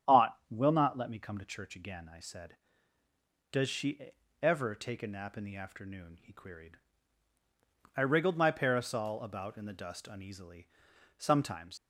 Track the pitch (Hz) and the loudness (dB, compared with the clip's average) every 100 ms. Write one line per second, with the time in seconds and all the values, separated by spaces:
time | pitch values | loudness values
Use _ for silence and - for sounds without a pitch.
0 | - 139 113 - _ 110 139 160 143 127 | 10 10 10 0 _ 2 4 6 4 2
1 | 117 110 - 101 95 - 95 95 87 90 | -6 -6 -8 -8 -8 -12 -12 -12 -10 -10
2 | 82 82 - 92 82 - _ _ _ _ | -12 -14 -14 -14 -14 -18 _ _ _ _
3 | _ _ _ _ _ 135 135 - 143 - | _ _ _ _ _ 0 0 -2 -4 -6
4 | 127 _ _ _ 151 165 120 107 - 117 | -16 _ _ _ 2 2 -2 -4 -8 -6
5 | 110 101 101 110 101 98 95 - 98 95 | -6 -8 -8 -8 -10 -8 -12 -12 -12 -12
6 | 85 85 - 101 98 82 82 - _ _ | -14 -18 -20 -18 -16 -16 -18 -20 _ _
7 | _ _ _ _ _ _ _ _ - - | _ _ _ _ _ _ _ _ -12 -2
8 | 135 160 175 165 160 156 131 123 - 120 | 2 4 2 4 2 4 2 2 0 -4
9 | 107 110 117 98 98 110 104 95 90 - | -4 -4 -8 -8 -8 -8 -12 -10 -10 -10
10 | - 101 95 95 87 87 - _ _ _ | -12 -12 -12 -12 -16 -18 -20 _ _ _
11 | _ _ - 147 143 87 85 - | _ _ 4 4 4 -6 -10 -16